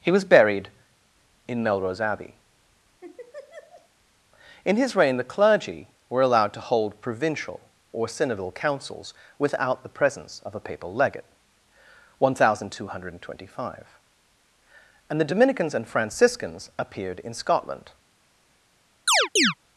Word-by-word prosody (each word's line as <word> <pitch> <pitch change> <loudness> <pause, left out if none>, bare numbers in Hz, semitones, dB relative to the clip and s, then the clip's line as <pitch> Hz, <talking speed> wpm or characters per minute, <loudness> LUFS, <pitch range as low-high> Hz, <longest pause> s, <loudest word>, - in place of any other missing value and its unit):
He 175 - +1
was 195 +1 +3
buried 100 - +6 0.8
in 120 -2 -4
Melrose 95 -3 -1
Abbey. 105 -2 -4 2.3
In 185 - +2
his 255 -3 0
reign 135 -8 +5
the 125 0 -5
clergy 210 -2 +2 0.2
were 125 +2 +1
allowed 120 -5 +4
to - - -11
hold 105 -3 -2
Provincial 135 +7 -5 0.2
or 115 0 -4
Synodal 105 -5 -4
Councils 145 -2 -5 0.2
without - - -1
the - - -13
presence - - -2
of - - -12
a - - -8
papal - - -12
Legate - - 0 0.9
(one 135 0 +3
thousand 105 -4 +2
two 105 - -10
hundred 90 -3 -12
twenty - - -16
five), - - -10 1.2
and 150 +1 -3
the 160 - +1
Dominicans 200 - +3
and 115 - -4
Franciscans 120 - 0
appeared 95 -2 -8
in 115 - -12
Scotland. 115 - -3
120 Hz, 120 wpm, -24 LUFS, 105-160 Hz, 2.3 s, buried